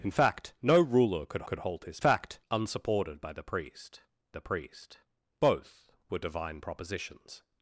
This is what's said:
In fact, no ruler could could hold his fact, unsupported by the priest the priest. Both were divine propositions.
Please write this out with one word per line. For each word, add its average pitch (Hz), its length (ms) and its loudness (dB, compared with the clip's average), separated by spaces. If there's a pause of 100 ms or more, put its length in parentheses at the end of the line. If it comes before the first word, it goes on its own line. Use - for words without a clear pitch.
In 101 80 -2
fact, - 500 2
no 156 200 6
ruler 120 460 4
could - 160 -6
could - 160 -6
hold 87 240 -6
his - 160 -12
fact, - 420 0 (100)
unsupported 104 680 -2
by 76 120 -10
the - 120 -12
priest - 560 -8 (300)
the - 120 -12
priest. - 560 -8 (400)
Both - 520 0 (200)
were 90 80 -4
divine 80 420 -6
propositions. - 840 -10 (180)